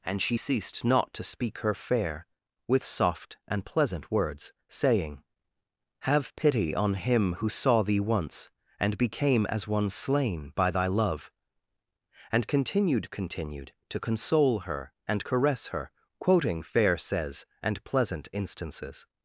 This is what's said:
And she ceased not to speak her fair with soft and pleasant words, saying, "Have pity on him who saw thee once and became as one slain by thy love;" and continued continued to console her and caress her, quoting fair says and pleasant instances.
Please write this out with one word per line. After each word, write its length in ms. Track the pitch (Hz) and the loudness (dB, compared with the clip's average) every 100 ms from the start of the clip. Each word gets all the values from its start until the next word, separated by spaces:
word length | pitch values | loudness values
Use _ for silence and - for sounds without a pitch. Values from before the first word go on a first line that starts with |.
And 180 | - 98 | -4 -2
she 160 | - | 0
ceased 500 | 117 - 127 - - | 0 0 -2 -2 -4
not 300 | 117 127 - | 2 2 0
to 100 | - | -4
speak 360 | - - 117 - | -6 -4 -6 -2
her 140 | 110 | -2
fair 520 | 101 - 123 87 76 - _ _ _ - | -2 -2 0 0 -6 -12 _ _ _ 0
with 160 | 131 | 0
soft 540 | - - 95 82 - - _ | 0 0 0 0 -14 -20 _
and 160 | 101 | -4
pleasant 480 | - - - 85 - | -2 0 0 -2 -2
words, 400 | 110 80 76 - _ _ | 0 0 -4 -12 _ _
saying, 560 | - 139 110 78 71 _ _ _ _ _ _ _ _ | 0 2 2 0 -8 _ _ _ _ _ _ _ _
"Have 360 | - 147 - - | 0 0 0 2
pity 400 | 151 135 82 78 | 2 4 0 2
on 200 | 104 95 | 0 0
him 380 | 113 120 98 85 | 2 4 4 2
who 120 | 110 | -2
saw 340 | - 139 117 | 2 4 4
thee 200 | 101 101 | 4 0
once 480 | 101 110 78 - - _ _ _ | 2 0 0 -6 -8 _ _ _
and 200 | 104 101 | -2 0
became 480 | 120 - 143 120 104 | -2 0 2 2 2
as 200 | 107 107 | -2 -2
one 220 | 104 104 | 0 0
slain 640 | - - 143 131 82 71 | -2 0 0 0 -2 -4
by 160 | - 92 | 0 0
thy 180 | 90 92 | 2 0
love;" 440 | 101 104 78 - _ _ _ _ _ _ _ _ - - | 2 0 -2 -8 _ _ _ _ _ _ _ _ -20 -2
and 160 | 113 113 | 0 2
continued 640 | 143 131 196 196 120 - | 0 2 2 2 2 0
continued 600 | - 90 - 76 71 67 _ _ | -6 -4 -4 -6 -6 -12 _ _
to 120 | - | -6
console 600 | - 113 - 160 139 107 | -2 -2 2 4 4 2
her 320 | 90 71 67 _ - | -2 -6 -6 _ -4
and 180 | 104 | -4
caress 440 | - 127 143 131 - | 0 0 2 0 -4
her, 240 | 80 69 _ _ _ | -6 -8 _ _ _
quoting 460 | - 185 135 85 | 2 4 2 -2
fair 340 | - 117 104 87 | 0 2 4 2
says 480 | - 92 76 69 - _ | 0 -2 -2 -6 -12 _
and 220 | 104 104 | -4 -4
pleasant 440 | - 135 117 80 - | -2 0 0 -2 -6
instances. 720 | 101 98 - 80 - 69 71 - _ | -6 -4 -6 -6 -8 -10 -12 -16 _